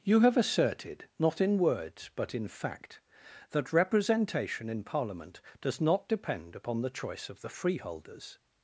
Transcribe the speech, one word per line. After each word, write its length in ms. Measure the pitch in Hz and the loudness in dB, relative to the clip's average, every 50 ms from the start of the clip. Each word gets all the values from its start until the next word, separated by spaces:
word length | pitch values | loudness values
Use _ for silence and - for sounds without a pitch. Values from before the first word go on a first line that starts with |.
| _ | _
You 180 | 196 214 226 | 6 6 8
have 140 | 226 247 233 | 8 6 6
asserted, 720 | 247 220 - - - 147 113 92 - - 85 76 - - _ _ - | 4 2 2 4 4 2 2 2 -4 -10 -12 -12 -12 -14 _ _ 2
not 200 | 156 160 - - | 2 2 4 2
in 200 | 190 196 208 196 | 2 2 4 4
words 500 | 180 156 123 95 80 80 _ - - - _ | 4 2 2 0 -4 -8 _ -14 -18 -10 _
but 180 | - 110 - - | -6 -6 -4 -4
in 140 | 117 110 | -6 -6
fact, 540 | 95 - - - 123 80 - - - - - _ _ _ - - - - - - _ | -6 -8 -6 -6 -6 -6 -8 -16 -20 -20 -20 _ _ _ -20 -20 -20 -20 -20 -18 _
that 240 | - 151 131 - - | -4 -4 -2 2 2
representation 960 | 160 185 - - 208 196 - 220 226 220 - - 147 107 - - - 113 113 | 2 2 4 2 2 4 4 2 2 2 0 0 -4 -2 -2 -6 -6 -6 -6
in 140 | 113 110 95 | -6 -6 -6
Parliament 580 | - - 151 127 107 95 85 78 87 - - _ - - - | -4 -4 -2 -2 -2 -6 -10 -12 -14 -16 -20 _ -20 -20 -6
does 220 | - 135 - - | -4 -4 -2 0
not 260 | 160 156 175 202 - | 2 2 2 2 0
depend 480 | - 226 214 - - 127 85 82 85 87 | -4 -4 -4 -2 -4 -4 -4 -6 -12 -14
upon 260 | - - 120 117 113 | -10 -6 -4 -2 -2
the 80 | 120 131 | -2 -4
choice 380 | - - - 101 90 - - | -6 -6 -8 -8 -8 -8 -10
of 140 | - 101 - | -12 -12 -12
the 80 | - 113 | -12 -12
freeholders." 880 | - - - 175 185 127 - 95 85 80 - - - - - - - _ _ _ _ _ | -10 -2 -2 -2 -2 -2 -6 -8 -10 -10 -12 -16 -18 -16 -16 -18 -20 _ _ _ _ _